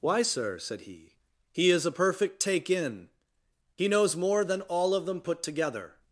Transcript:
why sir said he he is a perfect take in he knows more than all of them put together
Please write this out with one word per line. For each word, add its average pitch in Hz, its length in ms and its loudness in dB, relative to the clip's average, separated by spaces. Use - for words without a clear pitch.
why 196 220 0
sir 113 360 -2
said 98 240 -10
he 87 360 -20
he 175 180 4
is 170 160 4
a 170 60 2
perfect 190 500 0
take 185 300 0
in 131 400 -2
he 190 120 0
knows 202 280 4
more 196 280 2
than 190 180 -2
all 180 320 0
of 180 120 0
them 180 140 -4
put 165 220 -4
together 143 560 -6